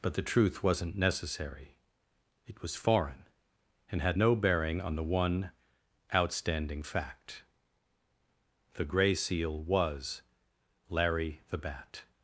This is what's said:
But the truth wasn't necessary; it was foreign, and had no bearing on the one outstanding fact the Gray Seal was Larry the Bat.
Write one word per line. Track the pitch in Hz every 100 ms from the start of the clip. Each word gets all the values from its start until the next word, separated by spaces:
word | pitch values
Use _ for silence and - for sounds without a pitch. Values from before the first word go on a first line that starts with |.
But | 92
the | -
truth | - 120 101 -
wasn't | 95 87 85 98
necessary; | 92 85 78 - 71 67 67 _ _ _ _ _ _ _
it | - -
was | 80
foreign, | - - 110 76 65 - _ _ _ _ _ _
and | 87
had | 90
no | 90 113
bearing | 117 98 87 80 85
on | 90 80
the |
one | 80 92 90 90 95 _ _ _ _ _ _
outstanding | 95 87 - - 78 76 73
fact | - - 76 - - - _ _ _ _ _ _ _ _ _ _ _ _ _
the | -
Gray | 78 92 98
Seal | 95 - 87 82 78
was | 80 95 82 73 69 - _ _ _ _ _ _ _
Larry | 82 85 82 82 78 _
the | 82
Bat. | 78 73 - - - _